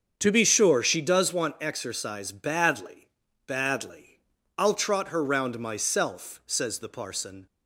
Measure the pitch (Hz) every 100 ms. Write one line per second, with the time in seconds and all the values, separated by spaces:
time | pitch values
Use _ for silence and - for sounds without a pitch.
0 | _ _ 202 220 208 - 196 131 - 165
1 | 147 185 185 175 156 - 156 - 123 110
2 | 113 104 95 98 147 160 170 127 90 -
3 | _ _ _ _ - 131 135 135 - -
4 | - _ _ _ _ - 202 208 - 196
5 | 190 160 139 139 127 117 117 107 - 202
6 | 156 92 - - - - 123 - 110 -
7 | 101 92 101 95 95 _